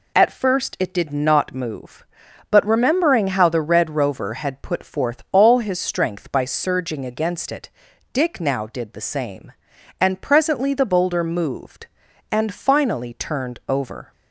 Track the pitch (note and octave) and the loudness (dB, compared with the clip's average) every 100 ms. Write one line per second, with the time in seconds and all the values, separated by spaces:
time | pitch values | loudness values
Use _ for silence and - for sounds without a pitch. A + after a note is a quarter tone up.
0 | _ - F3 - C4 C4 - - F#3 F3+ | _ 2 2 2 0 0 -2 -6 -4 -2
1 | D#3 D3 D3+ D3+ - C3 B2 G#2 - - | -4 -2 2 2 2 -6 -6 -8 -12 -20
2 | _ _ - - _ G#3 G#3 A3 B3 F4+ | _ _ -20 -20 _ 2 4 2 2 2
3 | E4+ B3+ F#3+ F#3+ E3+ D#3+ D3+ E3+ E3 D3+ | 2 2 2 2 2 2 2 2 2 0
4 | C#3+ C3+ G#2 A#2 D3 C3 - F3 - D3+ | 0 0 -6 -4 -6 -6 -6 -6 -6 -4
5 | A#2+ B2 - F#3+ A3 B3 G#3 F3+ - - | -4 -4 0 6 6 4 0 -6 -6 -2
6 | C#3 G2+ - C3+ B2+ - - F3+ E3+ D3 | -2 -4 -4 -2 -2 -4 -2 -2 -4 -6
7 | C3 B2 E3 E3+ - G2+ - _ _ _ | -8 -4 -4 -4 -8 -10 -14 _ _ _
8 | _ B3 E4 - D#3 B2 A2 B2+ A2 - | _ -2 -2 0 -2 -2 -4 -6 -8 -8
9 | - C#3+ A#2 F#2+ A#2 - _ _ - _ | -6 -6 -6 -10 -16 -20 _ _ -20 _
10 | F#3+ F#3+ - D4 D#4 D4 C#4 C#4 A#3 F3+ | 0 0 2 2 4 -2 -2 0 2 2
11 | F#3 F3 E3 E3+ D#3+ G#2+ - - - _ | 2 0 0 0 -2 -4 -10 -18 -20 _
12 | _ _ _ G#3+ A3 - - C#4+ C4+ C3 | _ _ _ -2 -2 -2 2 2 2 -2
13 | A#2+ - - C#3+ B2+ A#2+ - C3+ C3 - | -6 -10 -6 -4 -4 -8 -2 -2 -2 -10
14 | - _ _ | -14 _ _